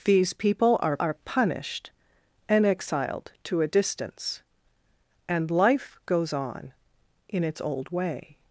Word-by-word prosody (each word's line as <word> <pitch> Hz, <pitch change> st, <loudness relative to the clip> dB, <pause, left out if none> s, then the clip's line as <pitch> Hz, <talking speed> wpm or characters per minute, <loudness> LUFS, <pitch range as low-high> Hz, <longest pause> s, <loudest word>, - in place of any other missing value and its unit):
These 185 Hz, -3 st, +5 dB
people 220 Hz, +3 st, +4 dB
are 150 Hz, -3 st, +1 dB
are 165 Hz, -3 st, 0 dB
punished 155 Hz, -, -2 dB, 0.6 s
and 215 Hz, 0 st, +6 dB
exiled 195 Hz, -2 st, -1 dB
to 175 Hz, -5 st, 0 dB
a 155 Hz, -, +3 dB
distance, 200 Hz, +6 st, -1 dB, 0.9 s
and 170 Hz, -1 st, 0 dB
life 210 Hz, +11 st, +3 dB
goes 170 Hz, -3 st, +1 dB
on 125 Hz, -, -5 dB, 0.6 s
in 185 Hz, -5 st, -1 dB
its 160 Hz, -1 st, -4 dB
old 140 Hz, 0 st, -4 dB
way. 175 Hz, -4 st, -4 dB
175 Hz, 125 wpm, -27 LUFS, 155-200 Hz, 0.9 s, and